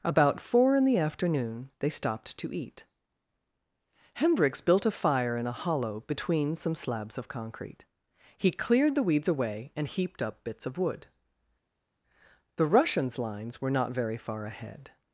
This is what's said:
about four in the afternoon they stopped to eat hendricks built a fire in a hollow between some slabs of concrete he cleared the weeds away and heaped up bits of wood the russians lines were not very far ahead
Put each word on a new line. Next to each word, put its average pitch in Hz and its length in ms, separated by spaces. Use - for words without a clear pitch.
about 147 360
four 262 360
in 269 100
the 262 120
afternoon 139 800
they 147 120
stopped - 500
to - 120
eat - 340
hendricks 233 460
built 190 260
a 214 60
fire 123 440
in 120 80
a 120 140
hollow 120 480
between 151 480
some 160 220
slabs 110 420
of 120 80
concrete - 580
he 180 160
cleared 269 420
the 285 80
weeds 151 240
away 127 480
and 151 140
heaped - 340
up - 220
bits - 220
of 135 120
wood 160 280
the 160 100
russians 156 500
lines 113 440
were 135 100
not 127 200
very 113 280
far 110 260
ahead - 460